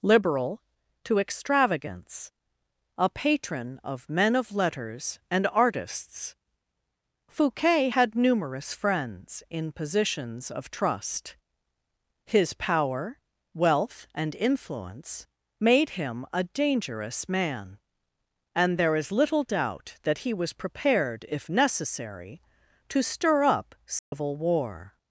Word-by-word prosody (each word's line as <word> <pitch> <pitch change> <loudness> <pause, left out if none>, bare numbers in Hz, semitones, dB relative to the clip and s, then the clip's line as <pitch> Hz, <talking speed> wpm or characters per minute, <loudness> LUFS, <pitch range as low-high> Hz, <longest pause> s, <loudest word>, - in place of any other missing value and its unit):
Liberal 190 - +4 0.4
to 220 -3 +2
extravagance, 195 - 0 0.7
a 185 - +4
patron 135 - -1
of 135 -1 -9
men 200 +9 +4
of 255 -5 0
letters 145 - -2
and 185 +2 +2
artists, 235 +3 0 0.9
Fouquet 305 0 +3
had 245 -3 +3
numerous 210 - +1
friends 140 - -3
in 160 -2 -5
positions 150 - -2
of - - -9
trust - - -2 0.9
His 200 -7 +4
power, 160 - -1 0.4
wealth, 160 -3 +2
and 155 0 -3
influence 150 - -3 0.3
made 250 +7 +6
him 130 -7 -6
a 180 +1 0
dangerous 180 - -1
man, 140 - -3 0.8
and 180 0 +3
there 165 -3 +3
is 155 -2 -2
little 295 +7 +3
doubt 200 - -3
that 150 0 +1
he 245 -3 -3
was 175 -5 -2
prepared 185 - 0
if 150 -1 -5
necessary 260 - 0 0.5
to 275 - +2
stir 295 +3 +3
up 275 - +2
civil 145 -1 -4
war. 135 - -2
175 Hz, 110 wpm, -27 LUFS, 140-235 Hz, 0.9 s, made